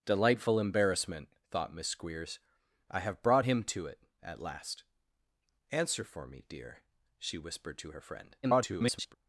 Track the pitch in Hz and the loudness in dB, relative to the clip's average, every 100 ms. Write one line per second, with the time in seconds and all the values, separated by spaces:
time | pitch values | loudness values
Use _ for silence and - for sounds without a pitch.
0 | - 101 113 120 - 110 104 104 101 90 | 2 4 4 4 4 2 4 4 4 2
1 | - 80 67 _ _ 85 - 80 78 - | -2 -8 -12 _ _ -4 -4 -6 -8 -6
2 | 82 80 82 - _ _ _ _ _ 95 | -8 -8 -10 -12 _ _ _ _ _ -4
3 | 101 92 120 131 127 123 107 101 76 - | -4 0 4 6 6 2 0 -6 -8 -10
4 | _ _ - 78 82 73 - - _ _ | _ _ -12 -8 -8 -8 -12 -14 _ _
5 | _ _ _ _ _ _ _ 147 170 - | _ _ _ _ _ _ _ -2 0 -2
6 | - 82 65 65 _ 76 60 60 _ _ | -4 -8 -12 -14 _ -12 -12 -16 _ _
7 | _ _ - 85 80 - 80 73 82 80 | _ _ -8 -6 -8 -10 -10 -10 -12 -14
8 | - - - - 131 127 123 92 - - | -12 -12 -14 -4 4 4 4 2 2 0
9 | - - | -8 -12